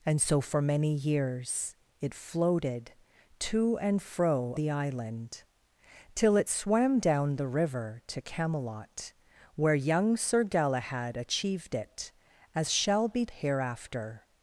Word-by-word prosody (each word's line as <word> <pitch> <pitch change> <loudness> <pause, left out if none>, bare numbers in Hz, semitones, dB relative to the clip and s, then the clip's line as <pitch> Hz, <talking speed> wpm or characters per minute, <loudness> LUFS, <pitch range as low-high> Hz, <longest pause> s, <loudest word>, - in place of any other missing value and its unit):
And 155 -1 +2
so, 145 -2 +5
for 145 +3 0
many 145 +1 +2
years, 135 -4 -1 0.3
it - - -4
floated 165 -9 -1 0.5
to 225 +1 +1
and 200 -1 +1
fro 140 -11 0
the 150 0 -1
island, 120 -6 -5 0.7
till 215 -2 +6
it - - +3
swam 235 +5 +3
down 145 -8 +2
the 140 -1 -3
river 125 -6 -2
to - - -6
Camelot, 130 -8 -5 0.4
where 155 0 +4
young 165 +10 +3
Sir 235 +1 +3
Galahad 130 - -1
achieved 180 - -2
it, - - -7 0.4
as 160 -1 0
shall 210 +3 +4
be 235 +2 -1
hereafter. 120 -5 -4
150 Hz, 125 wpm, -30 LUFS, 125-175 Hz, 0.7 s, till